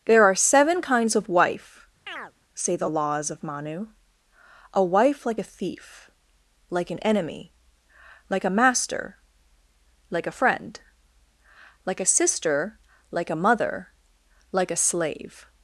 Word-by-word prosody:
There 225 -1 +8
are 195 -1 +7
seven 290 - +5
kinds 235 -7 +1
of 210 -4 -1
wife, 175 -1 0 0.7
say 180 -3 -2
the 175 - -3
Laws 150 0 -2
of 160 - -12
Manu: 155 +6 -9 0.9
a 195 -1 +3
wife 245 +11 +2
like 230 -4 -3
a 200 - -6
thief, - - -12 0.6
like 175 0 -4
an 170 - -7
enemy, 200 - -3 0.7
like 195 0 -3
a 190 0 -1
master, 260 - +2 0.9
like - - -4
a - - -6
friend, - - -1 1.1
like 185 +1 -5
a 185 -1 +5
sister, 220 - +1 0.3
like 170 0 -5
a 165 - -3
mother, 215 +6 0 0.6
like 185 -3 -1
a 170 - +1
slave. 165 - -2
190 Hz, 130 wpm, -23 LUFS, 170-230 Hz, 1.1 s, There